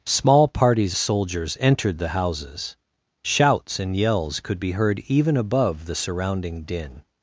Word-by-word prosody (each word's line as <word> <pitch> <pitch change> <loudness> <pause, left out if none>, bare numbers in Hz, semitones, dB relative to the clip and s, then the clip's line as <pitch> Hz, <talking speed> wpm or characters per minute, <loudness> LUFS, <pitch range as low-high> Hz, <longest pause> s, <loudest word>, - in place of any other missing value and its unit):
Small 145 +3 +6
parties 115 -9 +2
soldiers 90 -7 -1
entered 130 - +2
the 85 -1 -4
houses. 80 -5 -5 0.5
Shouts - - +2
and 95 -1 -4
yells 100 -8 0
could - - -6
be 95 -1 -4
heard 105 0 0
even 150 +2 +2
above 105 -8 -1
the 85 - -6
surrounding 90 -2 -4
din. 80 -5 -9
95 Hz, 140 wpm, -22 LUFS, 85-110 Hz, 0.5 s, Small